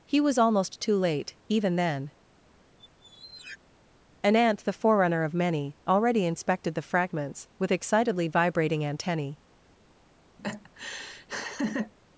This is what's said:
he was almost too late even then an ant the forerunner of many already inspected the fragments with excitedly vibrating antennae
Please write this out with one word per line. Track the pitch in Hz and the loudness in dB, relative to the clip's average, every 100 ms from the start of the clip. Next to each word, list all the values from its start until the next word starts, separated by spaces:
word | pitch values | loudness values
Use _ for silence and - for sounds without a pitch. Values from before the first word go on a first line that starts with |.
he | _ 285 | _ 2
was | 294 247 | 2 4
almost | 226 208 185 - | 4 4 0 -4
too | - 202 | 0 2
late | 180 147 - - _ | 2 0 -4 -14 _
even | 220 196 | 0 2
then | 175 175 139 139 _ _ _ _ _ _ _ - _ - - - - - - _ _ _ _ _ - | 0 0 -2 -8 _ _ _ _ _ _ _ -20 _ -20 -20 -20 -18 -18 -18 _ _ _ _ _ -2
an | 202 220 | 2 4
ant | 233 208 | 4 2
the | - | -4
forerunner | - 220 214 180 165 | 0 4 4 4 2
of | 160 | 0
many | 170 175 156 143 - - | 0 0 0 -4 -8 0
already | 190 233 233 175 | 2 4 2 0
inspected | 165 - 185 175 | -2 -2 -2 -2
the | 160 | -6
fragments | - 180 180 160 143 - - _ | -2 0 0 -4 -6 -10 -18 _
with | 190 | -2
excitedly | 185 - 220 233 180 165 | -2 2 2 2 0 0
vibrating | 170 175 170 156 156 | 2 2 2 0 0
antennae | 147 147 - 160 139 147 _ _ _ _ _ _ _ _ _ - - - - - - - - - - - - - 233 269 214 _ _ | -2 -4 -4 -4 -4 -10 _ _ _ _ _ _ _ _ _ -12 -10 -10 -18 -16 -14 -12 -14 -18 -12 -10 -10 -4 -2 -2 -6 _ _